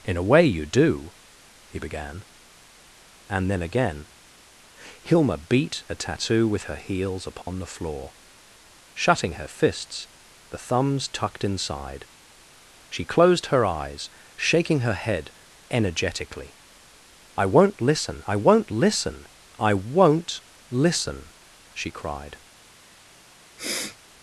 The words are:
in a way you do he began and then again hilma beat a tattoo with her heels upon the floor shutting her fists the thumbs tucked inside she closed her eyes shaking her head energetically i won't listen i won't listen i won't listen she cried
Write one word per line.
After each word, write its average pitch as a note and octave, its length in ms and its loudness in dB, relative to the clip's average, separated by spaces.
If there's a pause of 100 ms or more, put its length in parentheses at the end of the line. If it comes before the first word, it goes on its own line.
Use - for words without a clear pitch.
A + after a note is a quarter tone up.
in F2+ 140 -2
a F2 60 -2
way C#3+ 220 8
you E2 200 0
do E2 480 2 (540)
he - 100 -12
began D#2 480 -10 (1040)
and F#2+ 220 0
then F#2+ 100 -2
again E2 460 -2 (960)
hilma C#3+ 340 4
beat B2 520 0
a E2+ 60 -6
tattoo A2+ 520 0
with G#2 160 -2
her D2+ 120 -8
heels F#2 520 -6
upon - 320 -10
the F2 100 -10
floor D2+ 440 -10 (800)
shutting - 380 2
her D2+ 140 -10
fists - 600 -2 (420)
the - 80 -12
thumbs C3+ 500 0
tucked - 360 -6
inside C#2+ 640 -6 (840)
she - 160 -8
closed F3 420 4
her C3 160 2
eyes D2 460 -4 (260)
shaking E3 440 0
her A2+ 160 0
head E2+ 340 -4 (400)
energetically F2 880 -2 (840)
i G2+ 80 2
won't D#3 340 4
listen A#2 460 -2
i G2+ 120 -2
won't F3+ 340 4
listen A#2+ 560 -2 (320)
i G#2+ 160 4
won't D3 680 2 (300)
listen B2 580 -2 (440)
she - 180 -8
cried D2 480 -10 (1800)